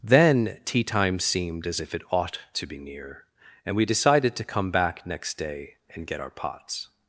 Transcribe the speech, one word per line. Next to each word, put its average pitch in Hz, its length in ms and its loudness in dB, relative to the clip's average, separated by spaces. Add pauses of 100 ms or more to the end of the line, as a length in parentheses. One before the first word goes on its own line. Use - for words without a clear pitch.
Then 127 600 6
tea 120 180 2
time 95 360 0
seemed 85 480 -2
as 85 120 -4
if 80 140 -8
it 82 80 -6 (100)
ought 87 280 -2 (140)
to - 120 -4
be 71 140 -14
near, 71 460 -16 (400)
and 98 100 -4
we 107 100 4
decided 131 500 2
to - 80 -8
come 95 280 -4
back 87 340 0
next - 320 -8
day 73 380 -10 (180)
and 82 140 -12
get 76 140 -8
our 69 100 -10
pots. - 600 -10 (180)